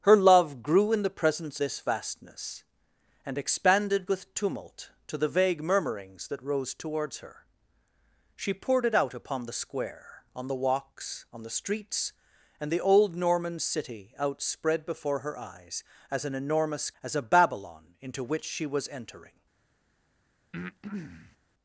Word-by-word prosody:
Her 210 +1 +11
love 180 - +7
grew 195 +8 +5
in 220 -2 +2
the 195 - 0
presence 155 -5 -1
this 140 -3 -1
vastness, - - -5 0.6
and 135 0 -6
expanded 195 +6 +3
with 190 -1 -3
tumult 200 -2 -4 0.2
to 150 - -5
the 150 +1 +1
vague 180 -3 +2
murmurings 100 - -1
that 140 -2 -7
rose 135 -2 -2
towards 155 -2 -5
her. - - -18 0.9
She 195 - -2
poured 255 +6 +1
it 235 - +2
out 135 - +4
upon 125 0 -6
the 120 - -10
square, - - -6
on 125 +1 -7
the 135 - -2
walks, 130 +1 -3
on 115 - -13
the 115 - -10
streets, 205 - -2 0.5
and 150 -1 -5
the 170 +2 0
old 195 -1 +6
Norman 175 -1 0
city 120 - -3
outspread 155 +3 -1
before 145 -4 -3
her 150 +1 -7
eyes 90 -2 -9 0.3
as - - -2
an 140 -2 -4
enormous 150 +2 -1
as - - -4
a 145 - +1
Babylon 95 - +3
into 130 0 -7
which 155 +5 -3
she 165 - -4
was 145 -2 -2
entering. 125 -8 -14
150 Hz, 145 wpm, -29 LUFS, 135-185 Hz, 0.9 s, Her